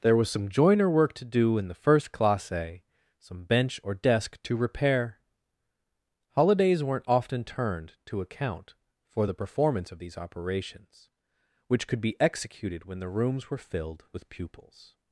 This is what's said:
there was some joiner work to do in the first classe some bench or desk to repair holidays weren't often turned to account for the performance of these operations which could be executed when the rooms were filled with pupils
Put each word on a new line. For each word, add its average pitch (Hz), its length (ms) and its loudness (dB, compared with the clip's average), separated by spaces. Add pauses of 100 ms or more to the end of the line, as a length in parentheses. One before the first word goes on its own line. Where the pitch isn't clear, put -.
there 113 140 6
was 117 160 2
some 101 180 -4
joiner 190 400 4
work 156 240 2
to - 120 -14
do 113 320 2
in 98 100 -4
the 87 80 -10
first 147 360 2
classe 90 720 -2 (380)
some 90 260 -16
bench 123 380 0
or 98 100 -6
desk 113 500 0
to 123 120 -2
repair 120 640 -2 (1080)
holidays 185 540 2
weren't 135 240 -4
often 123 360 0
turned 92 640 -6
to 101 160 -6
account 92 520 -8 (320)
for 107 220 -2
the 98 80 -4
performance 113 580 -2
of 85 80 -18
these 85 200 -14
operations 90 920 -8 (560)
which 123 220 0
could 117 140 -2
be 110 180 -2
executed 98 640 -2
when 92 160 -10
the 92 80 -8
rooms 123 420 -2
were 135 80 -6
filled 80 540 -8
with - 180 -12
pupils - 680 -14 (140)